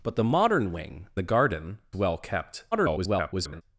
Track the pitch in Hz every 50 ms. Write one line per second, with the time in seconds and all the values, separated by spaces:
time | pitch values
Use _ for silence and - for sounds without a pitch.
0 | - 117 113 - 110 117 139 175 208 233 214 160 110 90 85 82 - - 65 78
1 | 95 - _ 98 92 92 107 117 139 135 90 78 80 85 104 - _ _ - 95
2 | 98 90 82 82 - - - 85 76 - - - - _ 226 220 196 85 78 87
3 | 92 95 104 92 80 - - 92 85 76 76 82 _ _ _